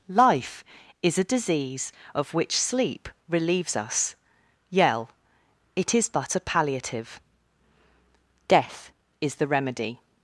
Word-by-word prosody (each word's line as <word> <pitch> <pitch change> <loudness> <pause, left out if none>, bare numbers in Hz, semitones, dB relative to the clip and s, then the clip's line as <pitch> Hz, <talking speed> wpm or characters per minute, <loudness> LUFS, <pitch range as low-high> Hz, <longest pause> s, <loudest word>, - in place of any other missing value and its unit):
"Life 200 - +4 0.4
is 175 0 +2
a 190 - +4
disease 160 - -1 0.2
of 145 +1 -3
which 165 - +1
sleep 250 -3 0 0.2
relieves 175 +1 0
us; 105 0 0 0.5
yell 115 0 +3 0.7
it 185 +4 0
is 235 -2 +4
but 150 +4 -2
a - - +1
palliative: 135 -9 -2 1.3
death - - +3 0.3
is 145 -3 -3
the 150 - 0
remedy." 125 -5 -2
155 Hz, 110 wpm, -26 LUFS, 130-185 Hz, 1.3 s, Life